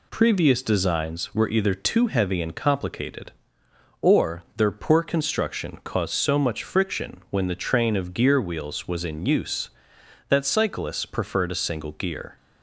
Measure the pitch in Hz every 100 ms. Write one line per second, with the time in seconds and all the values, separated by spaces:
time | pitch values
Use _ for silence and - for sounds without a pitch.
0 | _ - 233 196 156 120 - 104 92 82
1 | 80 82 - 110 110 110 101 95 - 233
2 | 233 127 95 92 82 - 147 139 92 -
3 | 76 - - _ _ _ _ _ _ _
4 | 170 196 87 85 - - 107 98 - 160
5 | 160 165 147 - 78 - 76 82 - 95
6 | 82 - - 143 135 110 - 185 190 -
7 | - - - 98 92 87 - 120 117 104
8 | 90 90 131 139 92 82 73 - - 87
9 | 82 78 98 147 78 - - _ _ -
10 | - - _ 139 139 214 220 - 78 -
11 | - - 98 98 87 87 - 80 76 78
12 | 90 67 50 - _ _